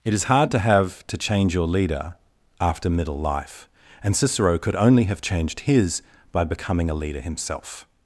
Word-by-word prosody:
It 110 -2 0
is 100 - +1
hard 135 +4 +4
to 125 - +2
have 100 -4 +2
to - - -6
change 100 -4 +1
your 90 -2 0
leader 85 -2 -2 0.4
after 85 +1 -1
middle 85 -4 -2
life, 70 -2 -6 0.3
and 100 -1 0
Cicero 110 -11 +3
could 100 +4 -3
only 120 +5 +6
have 100 -1 -3
changed 80 -5 -3
his 125 - +2 0.3
by - - +1
becoming 85 -1 -2
a 75 - -3
leader 75 -2 -6
himself. 80 -1 -7
90 Hz, 180 wpm, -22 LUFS, 80-105 Hz, 0.4 s, only